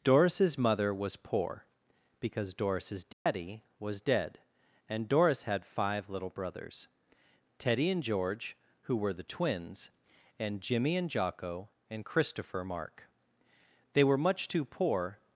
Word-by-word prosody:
Doris's 165 +4 +7
mother 105 -5 +3
was 100 -1 -3
poor, - - -3 0.5
because 95 -4 -4
Doris's 100 -1 -2
daddy 95 +6 -3 0.2
was 105 -1 -4
dead, - - +1 0.5
and 110 +1 -3
Doris 150 +2 +6
had 100 -4 -1
five 105 0 -2
little 95 -1 -5
brothers - - -7 0.7
Teddy 130 +9 +3
and 180 -3 0
George, 105 - -2 0.3
who 125 - 0
were 105 -3 0
the 90 - -10
twins, 105 - -3 0.5
and 105 -2 -3
Jimmy 125 - +2
and 180 -1 0
Jocko 90 - -3 0.2
and 110 -1 -8
Christopher 95 -2 0
Mark. 90 -2 -8 0.8
They 145 - +8
were 140 0 +6
much 185 +6 +2
too 165 -5 +1
poor 105 - -1
105 Hz, 135 wpm, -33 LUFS, 95-140 Hz, 0.8 s, They